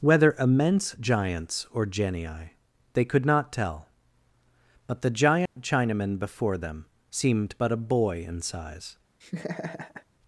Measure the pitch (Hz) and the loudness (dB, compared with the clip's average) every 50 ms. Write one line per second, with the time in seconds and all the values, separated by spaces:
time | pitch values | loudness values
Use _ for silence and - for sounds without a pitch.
0 | 139 147 160 156 156 151 - - 131 127 127 135 147 170 196 196 - - - - | 6 6 6 8 6 4 4 4 4 4 6 6 4 4 2 2 0 -4 -10 -6
1 | 113 117 123 104 98 92 87 82 80 - - - - - - 117 110 101 92 104 | 0 0 2 2 2 0 -2 -4 -6 -6 -10 -10 -10 -6 -4 -2 -2 -2 0 -2
2 | 104 95 90 85 82 78 78 80 82 82 _ _ _ _ _ _ _ _ _ 123 | -2 -2 -2 -4 -6 -8 -10 -12 -14 -16 _ _ _ _ _ _ _ _ _ 0
3 | 123 120 - 139 127 147 151 147 143 - - 123 104 87 78 80 - _ _ _ | 0 2 2 0 2 4 2 2 0 -2 -6 -4 -4 -4 -6 -8 -16 _ _ _
4 | _ _ _ _ _ _ _ _ _ _ _ _ _ _ _ _ _ - 123 - | _ _ _ _ _ _ _ _ _ _ _ _ _ _ _ _ _ -8 -8 -2
5 | - 127 117 110 143 147 156 175 180 - _ 127 123 - 151 131 123 113 107 104 | -2 -2 2 4 4 4 6 4 0 -2 _ -12 -4 0 0 2 2 2 0 0
6 | 101 98 101 95 101 101 - - 123 107 95 85 82 80 78 78 80 _ _ _ | 0 -2 -2 -2 -4 -6 -4 -2 -2 -2 -2 -2 -6 -8 -10 -12 -16 _ _ _
7 | _ _ - - - 135 117 107 104 98 - _ 123 113 117 117 113 110 127 120 | _ _ -8 -2 0 2 2 2 0 -4 -2 _ -2 -2 0 -2 -2 0 2 2
8 | 113 104 87 85 85 85 87 85 85 - - 87 80 78 78 - - - - _ | 2 0 0 -4 -6 -8 -8 -8 -8 -8 -8 -10 -10 -12 -14 -14 -16 -18 -20 _
9 | _ _ _ _ - - - 165 - - - - - 165 - - - - _ - | _ _ _ _ -14 -12 -10 -10 -8 -10 -10 -8 -10 -10 -12 -12 -16 -18 _ -20
10 | _ _ _ _ _ | _ _ _ _ _